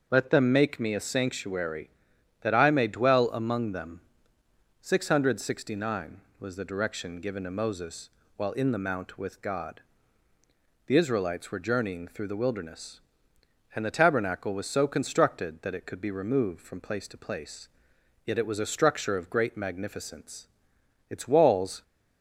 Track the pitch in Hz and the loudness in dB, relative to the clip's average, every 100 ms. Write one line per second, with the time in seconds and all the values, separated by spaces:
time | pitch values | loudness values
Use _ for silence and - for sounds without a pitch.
0 | _ 131 - 156 127 131 143 - 113 104 | _ 2 6 6 6 6 4 2 -2 -2
1 | - 131 127 - 101 92 85 78 - _ | -2 0 0 -2 -6 -4 -4 -6 -12 _
2 | _ _ _ _ 110 110 147 147 113 98 | _ _ _ _ 2 6 6 6 2 2
3 | 127 131 120 113 110 120 113 92 82 87 | 4 6 4 0 -2 -2 -2 -4 -8 -14
4 | _ _ _ _ _ _ _ _ - 185 | _ _ _ _ _ _ _ _ -2 -2
5 | - 151 131 107 - 120 - 104 110 104 | 4 4 4 2 -2 -6 -6 -6 -4 -4
6 | 80 98 _ _ 98 90 92 98 107 - | -6 -16 _ _ -10 -8 -6 -2 -2 -4
7 | 90 87 101 98 92 95 110 92 85 - | -10 -8 -6 -6 -6 -2 -2 -4 -10 -12
8 | - _ _ - 101 127 135 110 95 92 | -18 _ _ -6 -4 0 0 0 -2 -4
9 | 90 - 95 - 104 92 78 - _ _ | -6 -8 -8 -6 -6 -6 -8 -12 _ _
10 | _ _ _ _ _ _ _ _ - 139 | _ _ _ _ _ _ _ _ 2 4
11 | 156 110 90 87 - 98 95 123 107 87 | 4 0 0 -4 -8 -6 -2 0 0 -6
12 | 87 - 101 101 127 104 80 80 - - | -12 -10 -8 -2 -2 -2 -10 -14 -18 -20
13 | _ _ _ _ _ _ _ 110 110 - | _ _ _ _ _ _ _ -6 -4 4
14 | 170 139 98 90 110 98 - 139 143 151 | 4 4 -2 -4 -4 -4 -2 0 0 0
15 | - - 151 - 87 78 98 90 - 95 | 0 4 4 2 -10 -6 -8 -8 -10 -6
16 | 104 95 101 135 104 85 - 95 - 104 | -6 -4 0 0 0 -4 -12 -14 -8 -8
17 | - - - 95 73 - - _ _ _ | -8 -16 -10 -10 -10 -18 -20 _ _ _
18 | _ _ - 113 107 104 104 - 156 - | _ _ -4 -2 -2 -4 -4 2 2 2
19 | - 95 85 117 120 - 95 90 101 95 | -4 -4 -2 -2 -2 -4 -6 -6 -8 -8
20 | - 76 - - - _ _ _ _ _ | -12 -14 -16 -20 -20 _ _ _ _ _
21 | _ - - 147 151 95 95 - _ _ | _ -12 4 6 8 6 -2 -8 _ _
22 | _ _ | _ _